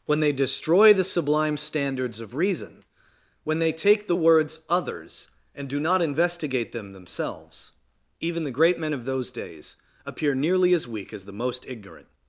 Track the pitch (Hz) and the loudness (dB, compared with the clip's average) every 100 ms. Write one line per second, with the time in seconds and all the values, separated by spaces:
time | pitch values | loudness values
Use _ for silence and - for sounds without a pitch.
0 | - 151 151 139 131 - - 180 214 196 | 0 2 2 2 0 0 2 6 8 6
1 | 180 180 143 151 151 151 - 147 139 131 | 4 2 2 2 2 0 -2 -2 -2 -2
2 | 127 104 107 127 196 151 95 92 _ _ | -4 -6 -8 -2 -2 -2 -6 -14 _ _
3 | _ _ _ _ 151 160 165 156 202 208 | _ _ _ _ -4 0 0 2 4 4
4 | - 175 165 160 156 - - 175 123 87 | 2 4 6 6 4 -6 0 0 0 -8
5 | 82 - - _ _ - 139 143 156 185 | -10 -10 -12 _ _ -12 -6 -4 0 0
6 | 160 139 170 - 143 127 110 117 101 95 | 0 0 0 0 -2 -2 -2 -6 -8 -12
7 | 90 - 147 87 80 - - _ _ _ | -8 -4 -4 -6 -14 -14 -14 _ _ _
8 | _ _ 170 165 151 123 165 180 156 143 | _ _ -4 -2 -4 2 2 2 -4 -4
9 | 120 131 120 117 95 80 - - _ _ | -2 -4 -4 -6 -10 -10 -12 -14 _ _
10 | - - 151 131 151 185 180 175 127 110 | -12 -2 0 0 0 2 4 2 0 -6
11 | 92 104 98 101 123 120 135 120 95 78 | -8 -10 -10 -4 -4 -4 -10 -12 -12 -16
12 | 73 _ | -20 _